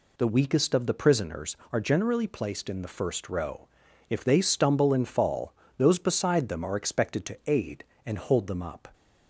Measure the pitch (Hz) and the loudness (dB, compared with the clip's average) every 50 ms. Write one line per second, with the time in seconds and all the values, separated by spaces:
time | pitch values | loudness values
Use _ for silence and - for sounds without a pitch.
0 | _ _ _ - 123 117 104 127 143 135 - 151 - - - 131 120 113 - - | _ _ _ -2 -2 2 2 2 2 2 2 0 2 2 0 0 0 -2 -4 4
1 | - 151 139 110 95 80 78 76 78 - - _ - - - 113 104 - 139 170 | 6 6 6 6 2 -6 -8 -8 -10 -10 -12 _ -12 -4 -4 -2 2 2 2 2
2 | 214 233 240 233 226 196 - - 113 104 98 - - - 95 92 90 87 - - | 2 0 -2 -2 -4 -6 -6 -6 -6 -6 -6 -6 -8 -8 -8 -8 -8 -10 -6 -4
3 | 98 87 - - - - 92 87 78 71 65 - - _ _ _ _ _ _ _ | -4 -4 -4 -6 -8 -4 -4 -4 -4 -4 -6 -10 -16 _ _ _ _ _ _ _
4 | _ _ 117 - - 127 131 180 190 - - - 151 143 143 135 143 143 135 127 | _ _ -4 -2 2 4 4 4 4 0 0 2 2 2 4 4 4 4 4 2
5 | 120 - - - 107 82 69 62 64 - _ _ _ _ _ - 127 151 185 180 | 0 0 0 0 0 0 0 -4 -8 -10 _ _ _ _ _ 4 4 4 4 4
6 | _ 185 - - - 180 175 170 135 104 87 80 85 90 98 104 - - - - | _ -2 -2 0 -2 0 0 0 -2 -2 -6 -6 -4 -4 -4 -4 -4 -2 -2 -2
7 | 113 - - 110 - - 120 - _ 147 151 131 87 - 143 _ - _ _ _ | -2 -2 -4 -8 -8 -8 -14 -10 _ -2 0 0 0 -4 -10 _ -18 _ _ _
8 | _ 123 107 90 - - 139 120 101 95 95 90 87 82 76 - _ - - _ | _ -8 -8 -8 0 2 2 2 2 -2 -6 -6 -6 -8 -10 -14 _ -20 -20 _
9 | _ _ _ _ _ | _ _ _ _ _